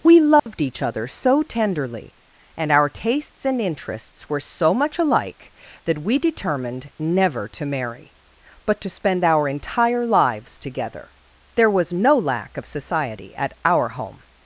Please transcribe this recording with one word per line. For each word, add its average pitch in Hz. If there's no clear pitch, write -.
We 339
loved 294
each 135
other 117
so 262
tenderly, 165
and 156
our 147
tastes -
and 262
interests -
were 147
so 160
much 277
alike 180
that 156
we 196
determined 143
never 156
to -
marry, 131
but 208
to 196
spend 185
our 156
entire 233
lives 135
together. -
There 226
was 185
no 240
lack 135
of -
society 131
at 139
our 151
home. 110